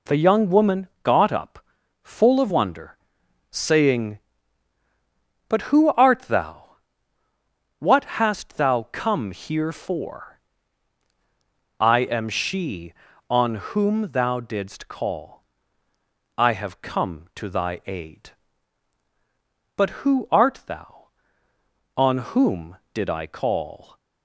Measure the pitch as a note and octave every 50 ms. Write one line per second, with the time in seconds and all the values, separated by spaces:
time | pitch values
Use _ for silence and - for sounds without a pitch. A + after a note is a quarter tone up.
0 | _ - D3 D3+ D#3+ F#3 G3+ A3 A3 F3+ F3+ G#3 G#3+ G3+ F#3+ F#3+ F#3+ _ _ _
1 | _ B2 A#2+ D3+ G3+ G#3 B2+ F#2+ - _ _ - _ _ _ _ _ _ _ _
2 | _ - - - G#3+ A#3+ C4 C4 C4+ G#3 F3+ C#3+ G#2+ F#2 E2 E2 E2 - - _
3 | _ _ _ _ _ _ _ _ _ _ - - - - D#3 D#3 D3+ C#3 B2+ A#2+
4 | A2+ G#2+ G#2+ - _ _ _ _ _ _ _ _ _ _ _ _ _ _ _ _
5 | _ _ _ _ _ _ _ _ _ _ - G#3 - - - D4+ D#4 D#4 - -
6 | B3+ C4 B3 - - - A#2 F#2+ D#2+ D#2 D#2+ - - _ _ _ _ _ _ _
7 | _ _ _ _ _ _ _ _ _ _ _ _ _ _ _ _ D3 E3+ B3 C#4
8 | - - - - A3+ G#3+ G3+ - - _ - - D3 C3+ B2+ A#2+ A2 _ - -
9 | - A3+ G#3+ D#3+ A2+ G2 F2 - - - D#3+ D#3 D#3 D#3+ D#3+ - - - F#3 D#3+
10 | G#2 - - - - - - _ _ _ _ _ _ _ _ _ _ _ _ _
11 | _ _ _ _ _ _ _ _ _ _ _ _ _ _ _ _ A2 A2+ A#2 A#2+
12 | B2+ - A#2+ A#2 A2 A2 - - - - - F#3+ F3+ D3 G2+ F2 E2+ E2 _ _
13 | - _ _ _ _ _ B2 B2 A#2+ A#2 A2+ G#2 - - - G#3 G3+ G3+ G#3 A3
14 | A3 E3 B2 B2+ B2 B2 B2 B2 A#2+ A2+ A2+ G#2 G2 F#2+ - - - _ - -
15 | A#2+ G#2 F2+ D#2 D2+ - - _ _ _ _ _ _ _ _ _ _ _ _ _
16 | _ _ _ _ _ _ _ - A#2+ A#2+ A2+ F#2+ G#2 F#2+ - _ - - - G3
17 | D3 F#2+ E2 D2+ E2+ _ _ - - G2 F2+ F#2+ F2 F2+ F2+ E2+ _ - G2 F2+
18 | D#2+ D#2 D#2 _ - - _ _ _ _ _ _ _ _ _ _ _ _ _ _
19 | _ _ _ _ _ _ _ _ _ _ _ _ _ _ _ - G3+ F#3 - -
20 | - C#4 C#4 C4 - - - F3+ A#3 C4+ C4 - _ - E2+ D#2 E2 - - -
21 | _ _ _ _ _ _ _ _ _ _ _ _ _ _ _ _ _ _ _ -
22 | C3+ C3 B2+ B2+ A#2 - - B3+ C#4 G3+ G#2 E2+ D#2+ E2 F#2 _ _ _ _ A2
23 | G2+ F2 E2 D#2+ D#2+ D#2 - - - B2 G#2 E2+ D2+ D2+ - - - - - _
24 | _ _ _ _